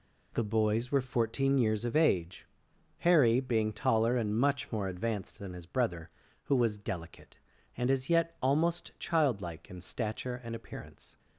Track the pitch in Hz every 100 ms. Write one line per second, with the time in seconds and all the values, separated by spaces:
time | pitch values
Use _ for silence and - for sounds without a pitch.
0 | _ _ _ - 107 110 107 110 123 139
1 | 127 123 110 - 135 139 110 107 120 139
2 | 156 95 85 - - _ _ _ _ _
3 | 170 170 120 120 127 117 107 - 131 113
4 | 113 123 107 107 139 139 - 110 95 90
5 | 113 104 95 - 98 90 85 131 117 85
6 | 82 _ _ _ - 135 117 104 104 87
7 | 85 - - - _ _ _ - 123 135
8 | 131 165 165 _ 131 147 170 165 - _
9 | - 165 147 101 90 82 - 92 - -
10 | 107 - 127 123 120 113 - 135 78 -
11 | - - _